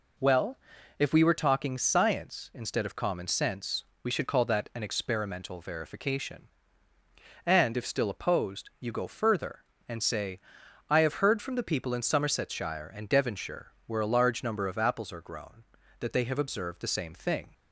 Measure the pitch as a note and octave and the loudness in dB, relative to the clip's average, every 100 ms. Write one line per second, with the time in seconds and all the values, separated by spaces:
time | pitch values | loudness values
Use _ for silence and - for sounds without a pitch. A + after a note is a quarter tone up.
0 | _ _ C3+ C3 G3 C4+ _ - - _ | _ _ 4 4 2 -6 _ -20 -20 _
1 | D3 D#3 D#3+ E3 D3 C3+ C#3 B2+ - F3 | 4 6 6 4 2 2 0 -2 0 2
2 | G#3+ A#2+ C3 - - C3 A2+ A#2 G2+ - | 2 0 -6 -14 -14 -8 -4 -2 -2 -2
3 | A2 F2 F2+ - C#3 G2 - - _ _ | -2 -2 -4 0 0 -2 -6 -6 _ _
4 | - - C#3 C3+ A#2 G#2+ - A#2 G#2+ - | -4 -2 2 2 2 0 -2 -8 -4 -4
5 | - A2 G#2 F#2 F2+ F2+ E2+ E2 E2 G#2+ | -2 -2 -2 -6 -8 -10 -8 -8 -8 -6
6 | C#3 C3+ - - _ _ _ _ _ _ | -4 -4 -6 -12 _ _ _ _ _ _
7 | _ _ - - - F#3 B2+ A#2 - - | _ _ -20 -8 2 4 4 0 -2 0
8 | G#2+ - - E3+ G#2 G2 - _ A#2+ A2+ | 0 0 2 2 0 -6 -16 _ -6 -4
9 | F#2 - A3 G3 F#2+ - _ _ - A#2 | -6 0 2 2 -2 -10 _ _ -10 -2
10 | - A2+ G2+ F#2 - - - - _ D#3 | 0 0 -2 -6 -16 -20 -20 -20 _ 4
11 | D#3 - G3+ A3 - B3+ - C#3 B2+ A#2+ | 4 4 2 2 -2 -6 -2 -2 0 -4
12 | - D3 D3 - G2+ - E2+ D#2 D#2+ G#2 | 0 2 2 -2 -4 -4 -4 -4 -8 -10
13 | G#2+ C#3 C3+ G2+ - - - _ - A2 | 2 2 2 -4 -8 -10 -14 _ -4 -2
14 | G#2+ A#2+ B2 A#2 B2 G#2 G2 G2+ A2+ B2 | 2 4 4 2 -4 -2 -2 0 0 0
15 | G#2 E2+ E2 D#2+ D2+ A2+ _ _ _ _ | -8 -10 -10 -12 -12 -20 _ _ _ _
16 | A#2 B2+ A#2+ C3 C3+ - F2 F2 A2+ - | -2 -2 0 -2 -2 -4 -6 -4 -4 -4
17 | E2 E2 - C#3 - - _ | -6 -6 -4 -4 -6 -20 _